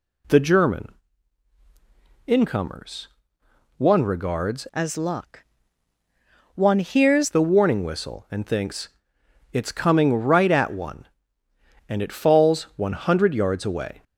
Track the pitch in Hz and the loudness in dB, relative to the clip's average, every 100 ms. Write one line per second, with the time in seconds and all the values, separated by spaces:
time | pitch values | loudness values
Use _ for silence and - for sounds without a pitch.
0 | _ _ _ 143 143 185 160 92 - _ | _ _ _ 4 6 4 4 -2 -10 _
1 | _ _ _ _ _ _ _ _ _ _ | _ _ _ _ _ _ _ _ _ _
2 | _ _ - 247 226 104 85 - - - | _ _ 0 2 2 -2 -6 -10 -16 -18
3 | - _ _ _ _ _ _ _ 139 202 | -18 _ _ _ _ _ _ _ 2 2
4 | 107 90 90 85 92 131 - - 165 160 | 2 -2 -4 -4 -4 -6 -10 -8 -6 -6
5 | 165 147 - - _ _ _ _ _ _ | -6 -6 -12 -20 _ _ _ _ _ _
6 | _ _ _ _ _ - 196 196 175 269 | _ _ _ _ _ 0 2 2 0 2
7 | 269 285 294 160 160 196 196 107 85 78 | 4 2 0 0 2 2 2 0 -4 -8
8 | - 55 _ 104 104 110 98 - - _ | -10 -14 _ -8 -4 -4 -4 -8 -16 _
9 | _ _ _ _ _ 123 - - 175 160 | _ _ _ _ _ -6 -6 -4 0 2
10 | 147 117 123 165 190 151 120 95 82 - | 2 0 2 2 2 0 -2 -6 -12 -14
11 | - _ _ _ _ _ _ _ _ 104 | -20 _ _ _ _ _ _ _ _ -6
12 | 101 - 160 156 156 160 - - 98 98 | -6 -2 4 6 4 2 -6 -6 -6 -4
13 | - 180 202 127 95 95 107 85 64 - | 0 2 2 0 -2 -2 -4 -6 -10 -14
14 | _ | _